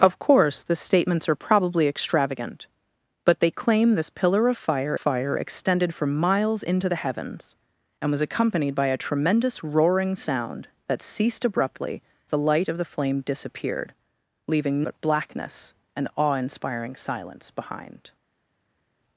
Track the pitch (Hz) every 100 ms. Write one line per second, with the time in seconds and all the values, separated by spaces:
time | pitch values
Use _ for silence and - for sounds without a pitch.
0 | 185 - - 269 151 - - 170 - 185
1 | - 170 - 151 - 208 180 175 147 -
2 | - 156 139 139 117 - - _ _ _
3 | _ _ - 170 170 - - 214 233 196
4 | 156 - 180 202 240 247 - 139 143 147
5 | 147 127 139 131 - - - 180 175 -
6 | 143 147 175 196 214 220 - 185 180 170
7 | 143 120 80 - - _ _ _ _ _
8 | 147 143 151 - 226 175 143 139 139 131
9 | - 143 156 226 254 - 156 151 160 185
10 | 190 190 - 131 117 - - _ - 131
11 | - - 220 - 233 180 131 - 139 -
12 | _ _ _ 147 151 151 185 170 175 -
13 | 139 135 135 139 - - 127 73 - _
14 | _ _ _ _ - 151 143 143 151 -
15 | 156 151 - - - - - _ _ -
16 | 139 - 151 135 127 - 139 120 117 131
17 | - 117 87 - - - - - - -
18 | - _ _ _ _ _ _ _ _ _
19 | _